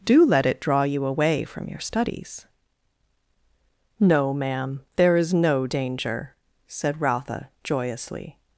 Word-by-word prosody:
"Do 290 - +8
let 195 - +4
it 130 - +1
draw 140 -2 +2
you 140 0 -1
away 150 +2 +1
from 185 - -11
your - - -11
studies." 230 +2 -5 1.5
"No, 150 -9 +4
ma'am. 135 0 -4
There 180 -1 +5
is 170 +1 +1
no 150 -7 +2
danger," 130 -3 -4 0.3
said 145 +2 -4
Rotha 135 0 -2
joyously. 125 -5 -6
140 Hz, 125 wpm, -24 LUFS, 130-165 Hz, 1.5 s, Do